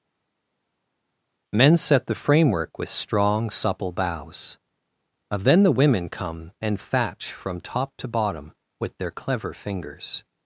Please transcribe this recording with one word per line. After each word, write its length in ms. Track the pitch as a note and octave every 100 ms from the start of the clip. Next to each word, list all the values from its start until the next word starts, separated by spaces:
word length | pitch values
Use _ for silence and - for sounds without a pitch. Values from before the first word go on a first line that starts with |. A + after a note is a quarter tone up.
| _ _ _ _ _ _ _ _ _ _ _ _ _ _ _
Men 240 | G#2+ C#3 E3+
set 300 | - C#3 -
the 80 |
framework 640 | A2+ - D3+ D#3 E2+ D#2+ -
with 120 | F2+
strong 640 | - - G#2+ G2+ G#2+ A2+
supple 420 | - G#2+ F#2+ F#2+
boughs; 680 | F2 F2+ D#2+ D#2+ - - - _ _ _ _ _ _ _
of 120 | G#2
then 180 | G#2 F3
the 80 | G3+
women 380 | B2+ D3 G#2+ F2
come 420 | - F2+ E2 E2 _
and 180 | A2 G#2
thatch 520 | - B2+ G#2+ - -
from 280 | - F#2+ F2
top 360 | - B2+ C3+ -
to 100 | B2+
bottom 460 | A2+ G#2+ E2 D#2 _ _ _
with 180 | F#2+ _
their 140 | F2+
clever 420 | - - B2 F2+
fingers. 720 | - G#2 G2 D2 C#2+ - - _ _